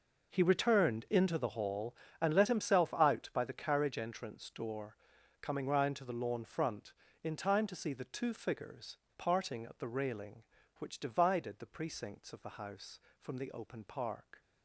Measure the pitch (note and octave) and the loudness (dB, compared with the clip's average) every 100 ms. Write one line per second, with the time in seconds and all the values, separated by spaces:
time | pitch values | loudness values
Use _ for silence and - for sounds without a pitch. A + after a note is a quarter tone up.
0 | _ _ _ - F3 - - G#3+ D#3+ A2+ | _ _ _ 2 4 4 6 6 4 2
1 | - G3 F#3 E3 B2 A2+ G2+ G2+ A2+ - | 2 4 4 2 -2 -2 -2 -2 -4 -8
2 | - - D#3+ D#3+ G3+ A3+ - F#3+ E3 - | -20 -2 2 4 4 2 4 4 4 6
3 | D3+ A#2+ - C3 B2 - - D3 D3 B2+ | 6 4 -2 -2 -2 -4 0 2 2 -2
4 | A2+ A#2 A2 - - - A2+ G#2+ G#2 - | -6 -6 -10 -10 -16 -6 -6 -6 -10 -16
5 | _ _ _ _ - C#3 C3+ C#3+ C#3 C#3 | _ _ _ _ -4 -2 2 2 2 -2
6 | B2 A#2+ A#2+ A#2+ A#2+ - C#3 G#2 - _ | -6 -4 -2 -4 -6 0 0 0 -12 _
7 | _ _ D#3+ D#3 G3 G3+ G#3+ - D#3+ B2+ | _ _ -6 -2 2 2 0 -4 -6 -6
8 | B2+ - A#3+ A3 - D3 - A2 - - | -8 -4 -4 -2 -4 -4 -6 -14 -16 -18
9 | _ - - F#3 - A#2+ A2+ - B2 B2+ | _ -6 2 2 0 -8 -8 -8 -4 -2
10 | C3+ A2 G#2 A2 - _ _ _ - - | -2 -2 -8 -14 -20 _ _ _ -10 -8
11 | C3 A2+ F3 F#3 G#2+ G2+ A#2 - D#3+ - | -2 4 4 4 -2 -10 -14 -8 -8 -6
12 | G#2 - - A#2 - - G#2 F#2+ - - | -8 -10 -14 -12 -12 -10 -10 -10 -14 -18
13 | _ _ - C3 C3+ - A2 A#2 G#2+ - | _ _ -8 -6 -6 -8 -10 -12 -10 -4
14 | A#2 - _ - _ _ | -4 -4 _ -20 _ _